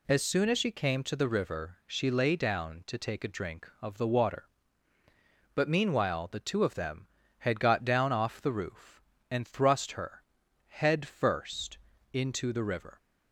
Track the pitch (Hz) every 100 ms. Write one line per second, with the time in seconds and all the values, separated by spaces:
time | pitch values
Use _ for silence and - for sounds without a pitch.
0 | - 139 - 180 214 240 240 - 143 135
1 | 135 139 135 110 90 80 82 - _ -
2 | 135 123 135 175 117 95 80 85 - 120
3 | - 104 - - 87 82 - _ 107 101
4 | 117 123 110 - - _ _ _ _ _
5 | _ _ _ _ _ - 143 170 214 127
6 | 98 82 85 107 - 202 180 - 80 78
7 | - _ _ _ 123 110 120 113 123 123
8 | 135 117 113 - 151 110 85 - - -
9 | _ _ _ 123 117 - 135 123 - -
10 | 85 - _ _ _ _ _ - 151 160
11 | 143 - 127 82 - - - - - _
12 | _ 127 131 - 127 117 107 87 - -
13 | _ _ _